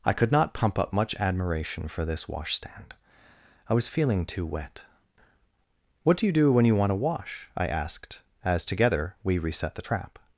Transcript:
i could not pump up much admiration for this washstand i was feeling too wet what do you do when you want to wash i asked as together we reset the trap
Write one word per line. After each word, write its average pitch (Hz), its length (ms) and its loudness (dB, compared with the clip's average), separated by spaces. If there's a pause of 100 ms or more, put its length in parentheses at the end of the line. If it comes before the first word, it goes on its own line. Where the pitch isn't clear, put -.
i - 100 2
could 113 180 2
not 151 240 2
pump - 240 0
up 92 140 -2
much 104 260 0
admiration 90 680 -2
for 80 180 -4
this 80 220 -6
washstand - 680 -8 (720)
i 110 60 4
was 120 120 2
feeling 113 380 0
too 87 220 -6
wet 78 340 -8 (1200)
what 175 160 4
do - 80 0
you 202 60 2
do 151 200 6
when 120 140 6
you 113 100 6
want 101 140 4
to 101 160 0
wash - 500 -8
i 90 120 -2
asked - 540 -6 (220)
as 87 220 2
together 92 580 0
we 92 140 2
reset 80 380 -2
the - 80 -10
trap - 360 -6 (200)